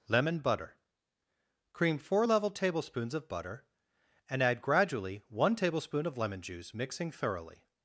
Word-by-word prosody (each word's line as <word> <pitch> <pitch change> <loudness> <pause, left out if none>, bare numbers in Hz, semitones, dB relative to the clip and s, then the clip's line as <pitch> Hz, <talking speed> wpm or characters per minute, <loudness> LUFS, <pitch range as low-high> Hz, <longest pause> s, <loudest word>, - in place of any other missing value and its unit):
~LEMON 160 +8 +3
BUTTER~ - - -1 1.0
Cream 165 -3 +2
four 195 - +3
level 215 -3 +4
tablespoons 160 -11 -2
of 155 0 -4
butter - - -8 0.6
and 130 -1 -1
add 125 -1 +4
gradually 110 - +2
one 155 - +3
tablespoon 160 -6 0
of 160 -8 -4
lemon 100 -5 -3
juice 90 +3 -11
mixing 130 +8 -4
thoroughly. 85 -10 -5
145 Hz, 140 wpm, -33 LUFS, 115-175 Hz, 1.0 s, level